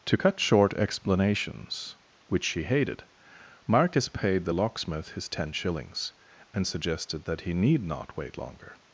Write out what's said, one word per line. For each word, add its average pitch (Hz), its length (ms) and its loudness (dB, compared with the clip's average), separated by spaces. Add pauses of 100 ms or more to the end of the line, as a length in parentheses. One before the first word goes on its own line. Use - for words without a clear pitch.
To - 120 4
cut 190 240 2
short 101 360 6
explanations, - 1200 0 (300)
which 123 160 2
she - 200 -2
hated, 123 400 0 (640)
Marcus 143 420 4
paid 95 360 0
the 85 80 0
locksmith 85 640 -2
his - 140 -8
ten 78 240 -4
shillings, - 640 -6 (400)
and 95 120 0
suggested 80 600 -4
that 82 160 -4
he 87 120 -4
need 110 300 4
not 78 320 -8
wait 73 240 -8
longer. - 380 -12 (180)